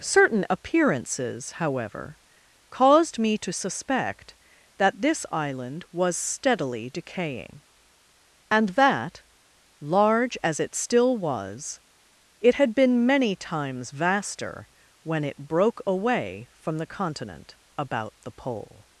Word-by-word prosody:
Certain 380 - +5
appearances, 185 - -1
however, 135 -2 -5 0.5
caused 290 +2 +6
me 220 -1 +1
to 190 - -6
suspect 195 +9 -4 0.4
that 195 -1 +2
this 295 +3 +1
island 140 +1 -5
was 180 0 0
steadily 135 - -1
decaying, 160 - -8 0.9
and 215 -1 +4
that, 270 +8 +2 0.6
large 210 - +3
as 160 -1 0
it - - -4
still 245 +1 +3
was, 130 - -6 0.6
it 245 +1 +6
had 280 -6 +3
been 250 -2 +5
many 260 -6 +4
times 135 -8 -7
vaster 180 +7 -3 0.3
when 160 -2 -3
it 140 0 -9
broke 195 +9 +2
away 190 - -1
from 165 -2 -7
the 160 0 -5
continent 170 -7 -8 0.2
about - - -5
the - - -14
Pole. - - -11
180 Hz, 115 wpm, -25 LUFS, 145-240 Hz, 0.9 s, caused